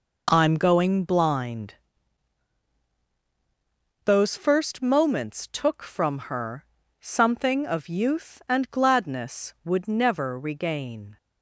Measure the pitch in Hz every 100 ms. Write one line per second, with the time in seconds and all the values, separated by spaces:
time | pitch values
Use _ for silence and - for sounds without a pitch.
0 | _ _ - 165 160 160 180 175 185 190
1 | 175 180 160 143 123 113 104 - _ _
2 | _ _ _ _ _ _ _ _ _ _
3 | _ _ _ _ _ _ _ _ _ _
4 | - 202 202 - - 294 302 - 254 277
5 | 320 180 110 - - - 196 - - -
6 | 160 139 - 127 113 127 _ _ _ _
7 | - - 233 240 254 269 294 165 - 170
8 | 240 320 - - - 254 262 262 262 262
9 | 165 131 117 - - _ 165 185 180 214
10 | 247 180 135 127 151 151 170 151 127 113
11 | 101 110 _ _